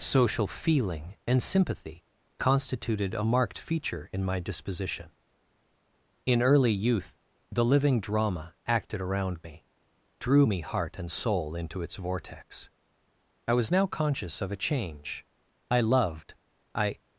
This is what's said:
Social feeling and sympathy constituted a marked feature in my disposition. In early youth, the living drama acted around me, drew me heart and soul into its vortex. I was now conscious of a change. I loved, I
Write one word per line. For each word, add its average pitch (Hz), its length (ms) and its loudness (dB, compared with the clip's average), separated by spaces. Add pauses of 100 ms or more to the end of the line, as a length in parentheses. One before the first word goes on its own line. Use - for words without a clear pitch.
Social 117 460 2
feeling 95 680 -2 (120)
and 123 160 4
sympathy - 600 0 (360)
constituted 113 720 0
a 107 100 -2
marked 117 360 0
feature 90 520 -6
in 95 120 -2
my 92 160 0
disposition. 92 720 -6 (1120)
In 120 160 2
early 131 300 6
youth, 104 440 0 (360)
the 120 120 2
living 135 360 4
drama 101 560 -2 (100)
acted 110 340 -2
around 92 440 -2
me, - 240 -16 (520)
drew 139 280 6
me 95 160 0
heart 85 360 -4
and 87 140 -4
soul 85 420 0
into 85 280 -4
its - 160 -6
vortex. - 720 -8 (760)
I 117 60 0
was 120 200 2
now 190 160 2
conscious 147 520 -2
of 98 140 -4
a - 80 -6
change. 82 640 -4 (440)
I 123 120 4
loved, 110 520 0 (400)
I 104 260 -2 (180)